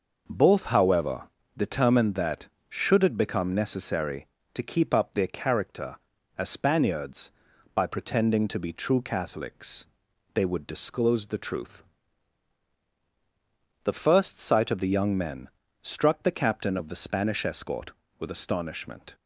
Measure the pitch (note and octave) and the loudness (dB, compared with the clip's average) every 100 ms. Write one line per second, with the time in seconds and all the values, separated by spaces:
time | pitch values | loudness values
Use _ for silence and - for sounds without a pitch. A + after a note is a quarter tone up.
0 | _ _ - F2+ D3+ G3 - A#2+ F#2+ F2 | _ _ -14 4 6 6 2 4 6 4
1 | C#2+ B1+ - _ _ - G#2 - B2 B2 | 0 -6 -10 _ _ -6 -4 2 4 4
2 | G#2+ F#2+ E2 D2+ - _ _ - - G3 | 2 0 -4 -6 -10 _ _ -8 2 4
3 | F3+ G#2+ G#2+ G#2+ F#2 G2 G#2+ F#2+ - E2+ | 2 0 0 0 0 0 -2 -4 -2 -2
4 | D2+ C#2 - _ _ - - E3+ D#3+ A#2 | -2 -6 -12 _ _ -10 -4 -2 2 2
5 | - - F#2+ - C3+ A#2+ F#2+ - C2+ - | 2 -2 -2 -2 0 0 -2 -8 -12 -12
6 | _ _ _ - F#2 - C#3 D#3+ A#2+ D#2+ | _ _ _ -8 -6 -2 0 2 2 0
7 | C#2+ - - _ _ _ _ - F#2 - | -6 -10 -16 _ _ _ _ -2 -2 -4
8 | - B2 A2+ A2 G#2+ G2+ E2+ - - C3 | -2 0 2 2 0 -2 -6 -6 0 0
9 | B2 G2+ F2 D#2 C2 _ - - - _ | 0 -6 -6 -8 -12 _ -12 -12 -14 _
10 | _ _ _ - F#2+ F2 D2+ D#2 - - | _ _ _ 0 0 -2 -4 -8 -6 0
11 | A#2 A#2 G#2+ G#2+ - C#2+ A#1+ - _ _ | 2 2 -2 -8 -4 -6 -8 -16 _ _
12 | _ _ _ _ _ _ _ _ _ _ | _ _ _ _ _ _ _ _ _ _
13 | _ _ _ _ _ _ _ _ - - | _ _ _ _ _ _ _ _ -4 0
14 | D3+ F#3 F#3+ - - A2 A2+ G2 F#2+ G2 | 4 6 4 -6 2 2 4 0 0 2
15 | G2+ F#2+ E2 C2 C2 _ _ _ - - | 2 0 -2 -6 -14 _ _ _ -10 2
16 | D3+ - F#3 - A#2+ G#2+ G2+ F#2 D#2 F2 | 2 2 -2 0 0 0 -2 -2 -2 -4
17 | - G2 G#2+ G2+ F2+ D#2 - B1+ - _ | -2 0 0 0 -4 -4 -6 -6 -6 _
18 | _ _ D#2+ - - F#2 E2 - - A1 | _ _ -6 -2 -2 -2 -4 -8 -12 -14
19 | - - | -18 -20